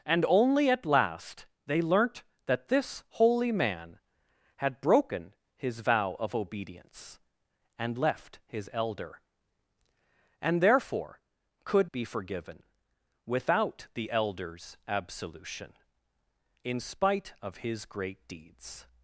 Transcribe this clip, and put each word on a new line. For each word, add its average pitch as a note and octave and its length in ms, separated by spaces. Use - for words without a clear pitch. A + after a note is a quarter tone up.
And D#3+ 220
only C4 420
at B3+ 160
last A2+ 600
they D3+ 160
learnt G3 420
that - 220
this - 420
holy A#3+ 420
man F2+ 480
had C3+ 240
broken C3 540
his A#2+ 240
vow G#2 400
of A2 160
obedience F#2+ 840
and A#2 200
left - 480
his G#2+ 280
elder, G#2+ 480
and, E3+ 200
therefore, F3+ 600
could G2 280
be B2 120
forgiven F#2 600
without E3 680
the A2+ 180
elder's F#2+ 680
absolution F2+ 880
in B2 160
spite G3 640
of G2 160
his A2+ 280
great F#2+ 420
deeds. - 600